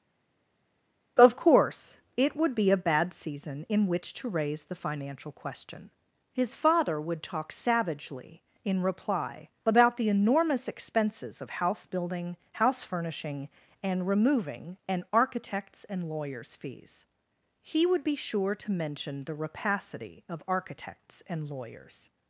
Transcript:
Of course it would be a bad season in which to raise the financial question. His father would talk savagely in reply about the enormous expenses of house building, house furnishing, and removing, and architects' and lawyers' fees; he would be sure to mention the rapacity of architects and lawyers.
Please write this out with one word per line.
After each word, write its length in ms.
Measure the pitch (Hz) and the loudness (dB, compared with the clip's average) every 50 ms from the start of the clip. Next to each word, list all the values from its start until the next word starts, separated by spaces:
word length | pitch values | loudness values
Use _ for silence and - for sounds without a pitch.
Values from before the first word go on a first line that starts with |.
| _ _ _ _ _ _ _ _ _ _ _ _ _ _ _ _ _ _ _ _ _ _ _ - | _ _ _ _ _ _ _ _ _ _ _ _ _ _ _ _ _ _ _ _ _ _ _ 10
Of 180 | 240 247 - | 10 10 10
course 600 | - - 339 285 208 147 123 - - - - - - _ _ _ | 6 6 8 8 8 8 4 -2 -10 -14 -16 -18 -20 _ _ _
it 200 | - 262 294 - | 2 2 2 2
would 180 | 285 320 311 240 | 0 0 0 2
be 160 | 220 208 190 | 2 4 4
a 80 | 196 185 | 4 4
bad 340 | 170 175 156 151 175 180 | 2 2 2 2 2 0
season 540 | - - - 160 147 139 - 156 135 143 160 - | -4 -8 -8 -8 -8 -8 -8 -8 -8 -8 -4 0
in 200 | 214 214 208 180 | 2 2 2 2
which 260 | 175 170 - - - | 0 -2 -2 -6 -12
to 140 | - - 240 | -8 -8 -4
raise 380 | 185 160 151 147 151 151 - | -2 -2 -2 -2 -4 -6 -6
the 100 | _ 180 | _ -10
financial 560 | - - 156 151 147 139 139 139 - - 156 | -6 -4 -4 -4 -4 -6 -8 -10 -10 -12 -14
question. 580 | - - - 143 127 - - - - 147 175 - _ _ _ _ _ _ _ _ | -14 -8 -10 -8 -8 -8 -14 -14 -16 -16 -16 -20 _ _ _ _ _ _ _ _
His 220 | _ 254 254 220 - | _ -2 -2 -2 -4
father 460 | - - 311 330 339 277 185 156 151 | 2 4 4 4 4 2 0 -2 -2
would 240 | 151 165 170 160 - | -2 -4 -6 -6 -6
talk 280 | - - 160 156 - | -6 -6 -6 -6 -6
savagely 920 | - - - 247 233 233 220 180 151 143 - - 147 127 - - 165 - _ _ _ _ _ | -10 -4 0 0 2 2 0 -2 -4 -6 -8 -12 -12 -12 -12 -14 -20 -20 _ _ _ _ _
in 200 | 196 190 185 180 | -2 -2 0 0
reply 640 | 190 180 - - - 196 165 139 123 - - - _ _ _ _ | 0 -2 -2 -4 -4 -2 -2 -2 -6 -8 -12 -18 _ _ _ _
about 300 | 226 208 240 240 240 240 | 4 6 8 6 6 4
the 140 | 247 226 214 | 0 0 2
enormous 580 | 202 202 202 220 262 311 330 320 285 247 - - | 4 4 4 4 4 4 4 2 0 -2 -2 -6
expenses 760 | - - - - - 220 214 214 - - - 113 - - | -10 -8 -14 -2 0 2 2 2 -2 -6 -12 -12 -10 -10
of 80 | 131 - | -12 -10
house 360 | - - 180 175 202 - - | -4 -2 -2 -2 -2 -2 -8
building, 500 | _ - 180 175 175 180 175 175 175 175 _ _ _ - | _ -4 -4 -4 -4 -4 -6 -6 -8 -10 _ _ _ 0
house 300 | - 220 247 247 - - | 2 2 2 2 0 -8
furnishing, 640 | - 185 170 170 165 156 - - 151 143 143 139 - _ _ _ _ _ _ | -6 -4 -4 -4 -4 -6 -6 -8 -6 -6 -6 -8 -12 _ _ _ _ _ _
and 240 | - 196 185 185 180 | -4 -2 -2 0 0
removing, 720 | 185 196 208 220 269 294 247 170 147 120 - - 165 185 _ _ - | 2 2 4 4 4 4 2 0 -4 -8 -10 -12 -14 -14 _ _ -2
and 160 | 190 180 - _ | -2 -2 -2 _
architects' 760 | - 226 254 254 - 233 - - - 196 - - - - - | 2 2 2 4 -2 -8 -6 -4 -6 -6 -6 -8 -20 -20 -12
and 220 | - 202 185 175 160 | -8 -6 -6 -4 -4
lawyers' 460 | 156 156 147 143 135 120 120 - - | -4 -6 -6 -6 -8 -10 -12 -14 -16
fees; 520 | _ - 143 117 - - - - - - _ _ _ _ _ _ _ _ _ _ _ _ | _ -12 -12 -12 -12 -16 -18 -20 -20 -20 _ _ _ _ _ _ _ _ _ _ _ _
he 200 | - - 320 339 | -2 2 2 4
would 200 | 359 370 330 262 | 4 2 2 0
be 100 | 302 294 | -2 -4
sure 400 | - - - - 202 190 196 208 | -4 -6 -4 -2 -2 -2 -2 -4
to 160 | - - 214 | -4 -4 -4
mention 540 | 196 175 160 151 147 - - 151 139 139 135 | -2 -2 -2 -4 -6 -6 -8 -8 -8 -8 -8
the 100 | 165 156 | -8 -6
rapacity 920 | 147 156 151 - - - 214 202 190 - - - - 117 95 82 85 _ | -6 -8 -8 -8 -4 -2 -2 -2 -2 -4 -10 -12 -12 -12 -14 -16 -20 _
of 160 | - 175 151 - | -12 -12 -10 -4
architects 760 | - 185 185 180 - - - - - - _ _ - - - - - | -2 -2 -2 -2 -8 -16 -14 -14 -14 -16 _ _ -20 -20 -20 -10 -8
and 200 | 175 160 151 143 | -6 -6 -6 -8
lawyers. 600 | 143 131 120 117 117 - 67 139 - - - _ _ _ _ | -8 -10 -10 -12 -14 -18 -18 -18 -18 -18 -18 _ _ _ _